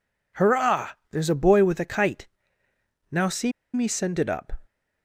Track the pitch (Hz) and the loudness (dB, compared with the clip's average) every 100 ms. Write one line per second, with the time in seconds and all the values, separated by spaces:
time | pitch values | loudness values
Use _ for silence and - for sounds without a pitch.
0 | _ _ _ - 196 254 254 170 113 - | _ _ _ 0 2 2 0 -2 -4 -16
1 | _ 160 160 147 165 202 190 175 175 - | _ -6 -2 2 4 6 4 0 -4 -2
2 | 202 - - _ _ _ _ _ _ _ | -2 -4 -18 _ _ _ _ _ _ _
3 | _ 165 185 - 240 - _ 247 233 - | _ -2 -2 -2 -6 -6 _ -4 -2 -2
4 | 185 170 147 78 - - - _ _ _ | -4 -2 -2 -4 -6 -10 -10 _ _ _